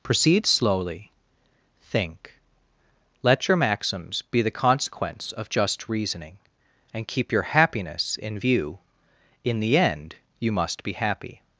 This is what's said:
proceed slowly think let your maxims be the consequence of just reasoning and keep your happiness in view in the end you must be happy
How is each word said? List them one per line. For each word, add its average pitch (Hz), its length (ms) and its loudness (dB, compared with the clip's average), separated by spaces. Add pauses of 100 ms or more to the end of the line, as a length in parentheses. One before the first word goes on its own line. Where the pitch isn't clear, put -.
proceed 170 420 2
slowly 92 680 0 (720)
think - 500 -4 (880)
let 127 240 4
your 190 100 4
maxims 101 720 -2
be 117 100 4
the 107 100 2
consequence - 800 -2
of 110 180 -10
just - 380 0
reasoning 95 520 -6 (540)
and 113 140 -6
keep - 240 -2
your 104 120 2
happiness 110 800 0
in 107 180 -6
view 98 440 0 (640)
in 113 160 0
the 113 180 4
end 80 380 0 (220)
you 113 140 0
must 87 320 -2
be 101 80 -4
happy 95 500 -6 (180)